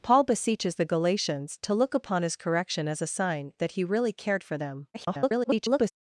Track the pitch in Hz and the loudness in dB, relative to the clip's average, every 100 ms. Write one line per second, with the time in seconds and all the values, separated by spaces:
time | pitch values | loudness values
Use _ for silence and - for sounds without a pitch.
0 | - 262 277 220 - 226 180 - 165 170 | 6 6 6 0 0 0 -2 0 0 2
1 | 175 202 - 147 143 - - 214 269 277 | 2 0 -2 -4 -6 -10 -2 0 2 0
2 | - 185 170 - 175 165 180 - 151 156 | 0 0 0 -2 0 0 0 -2 -2 -2
3 | 160 - 185 151 143 _ 170 - 180 214 | -4 -2 -2 -2 -8 _ -4 -2 0 0
4 | 240 - 214 196 - 151 143 139 143 - | 0 -2 -2 -2 -2 -6 -6 -8 -12 -8
5 | - 143 269 240 247 226 - 277 220 _ | -6 0 0 2 2 0 2 2 0 _